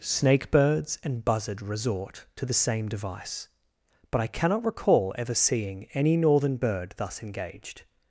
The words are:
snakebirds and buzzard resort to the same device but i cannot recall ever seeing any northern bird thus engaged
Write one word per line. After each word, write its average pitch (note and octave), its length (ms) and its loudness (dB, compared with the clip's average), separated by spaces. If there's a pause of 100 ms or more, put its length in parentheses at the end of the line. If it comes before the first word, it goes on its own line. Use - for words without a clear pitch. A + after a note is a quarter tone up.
snakebirds C#3+ 1000 2
and B2 200 -4
buzzard G#2+ 380 -2
resort G#2 640 -4 (100)
to - 80 -6
the B2 120 -2
same A2 340 0
device G2 600 -8 (600)
but B2 100 0
i A2+ 60 2
cannot F#3+ 400 0
recall G#2+ 500 4
ever A#2+ 200 -4
seeing G2 580 0
any D3+ 240 4
northern C#3+ 400 4
bird G2 400 -2
thus - 240 -8
engaged G2 640 -10 (260)